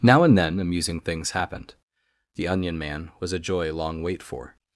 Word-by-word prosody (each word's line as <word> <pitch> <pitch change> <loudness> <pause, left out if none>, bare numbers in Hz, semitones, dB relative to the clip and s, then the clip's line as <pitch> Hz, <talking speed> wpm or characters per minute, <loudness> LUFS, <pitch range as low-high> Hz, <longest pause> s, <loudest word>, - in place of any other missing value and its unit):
Now 125 +7 +10
and 140 -11 +9
then 85 +1 +2
amusing 85 -2 -1
things 80 0 -3
happened. - - -5 0.6
The - - -3
onion 90 -2 -1
man 75 +2 -7
was 90 0 -5
a 90 - -1
joy 85 -1 -2
long 80 0 -5
wait 90 +2 -4
for. - - -12
85 Hz, 190 wpm, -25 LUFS, 80-90 Hz, 0.6 s, Now